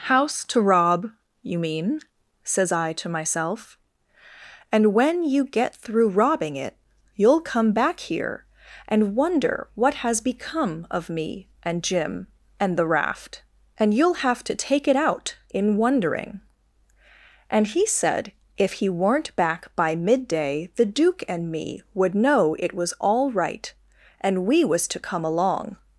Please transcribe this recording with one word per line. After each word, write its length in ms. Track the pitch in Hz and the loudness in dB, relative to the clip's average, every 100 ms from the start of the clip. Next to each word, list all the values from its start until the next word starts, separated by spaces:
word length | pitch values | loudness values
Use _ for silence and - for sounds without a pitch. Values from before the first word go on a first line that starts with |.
("House 380 | - 262 285 - | 2 2 2 -4
to 140 | - 240 | -2 2
rob, 520 | 202 180 175 175 220 _ _ _ | 4 6 6 2 -2 _ _ _
you 160 | - 170 | -6 -4
mean," 420 | 165 156 180 302 - _ _ _ | -4 -4 -4 -4 -8 _ _ _
says 280 | - - 185 | -4 -2 0
I 200 | 170 165 | 0 -2
to 140 | 160 175 | -6 -6
myself; 720 | 165 156 170 165 226 - - _ _ _ _ - - - - _ | -6 -4 -4 -4 -6 -12 -20 _ _ _ _ -20 -20 -20 -20 _
"and 240 | 220 214 | 4 4
when 280 | 202 285 349 | 4 2 2
you 220 | 320 277 | 0 0
get 300 | 269 214 - | 0 -2 -2
through 340 | - - 220 226 | -6 -4 0 2
robbing 460 | 190 247 320 156 | 4 2 2 -4
it 200 | 139 131 _ _ _ _ | -6 -10 _ _ _ _
you'll 260 | - 208 320 | 2 4 4
come 320 | 330 240 220 | 2 2 2
back 280 | 214 277 349 | 2 0 -2
here 460 | - 165 - - _ _ - - - | -8 -6 -6 -8 _ _ -20 -20 -2
and 280 | 214 208 | 0 2
wonder 540 | 214 320 339 190 - - | 2 2 2 0 -4 -8
what 180 | - 254 | 0 0
has 240 | 277 240 226 | 0 -2 -2
become 680 | 254 247 - 320 240 160 170 | -2 -6 -8 -4 -2 -4 -6
of 180 | 180 175 | -8 -6
me 420 | 165 156 196 - _ | -6 -6 -10 -16 _
and 220 | 175 170 | -6 -4
Jim 440 | - 180 151 - 190 _ _ _ | -2 -2 -2 -6 -12 _ _ _
and 180 | 196 170 | 0 0
the 100 | 165 | 2
raft, 560 | 156 - - - - _ _ _ _ | 2 0 -6 -14 -20 _ _ _ _
and 160 | 214 | 2
you'll 220 | 214 339 | 4 2
have 280 | 339 262 240 | 2 0 -2
to 100 | - | -4
take 340 | 202 - 285 285 | -8 0 0 2
it 80 | 269 | 2
out 400 | 311 - - - _ | 2 -2 -8 -14 _
in 260 | 196 208 208 | -2 0 2
wondering.") 640 | 233 277 165 - - 196 _ _ _ _ _ _ _ - - _ _ | 2 2 0 -4 -8 -16 _ _ _ _ _ _ _ -20 -20 _ _
And 180 | 220 208 | 0 2
he 180 | 330 427 | 2 0
said 460 | - 165 - - _ _ - | 0 0 -2 -6 _ _ -2
if 180 | 190 | -2
he 140 | - 196 | 0 -4
weren't 480 | 170 190 277 311 - | 0 0 0 -2 -2
back 380 | 170 165 - - | -2 -2 -6 -2
by 200 | 160 165 | 0 0
midday 760 | 175 262 247 160 143 147 175 - | 2 2 2 -4 -2 -4 -6 0
the 100 | 208 | 0
duke 380 | 214 339 359 - | 4 2 2 -8
and 240 | 175 165 | -6 -4
me 300 | 160 - - _ | -6 -8 -10 _
would 220 | 190 185 196 | 0 0 2
know 400 | 254 277 160 156 | 4 4 2 0
it 160 | 175 | -4
was 200 | - 175 - | -4 -6 -2
all 300 | 196 233 277 | 0 0 0
right, 420 | 208 165 - - _ _ _ _ _ | 0 -2 -6 -14 _ _ _ _ _
and 240 | 196 185 185 | -2 0 2
we 180 | 320 | 2
was 240 | 254 170 - | 2 0 -2
to 100 | - | -8
come 260 | - 180 160 | -6 -4 -2
along. 500 | 165 190 151 - 196 _ | 0 0 -2 -6 -14 _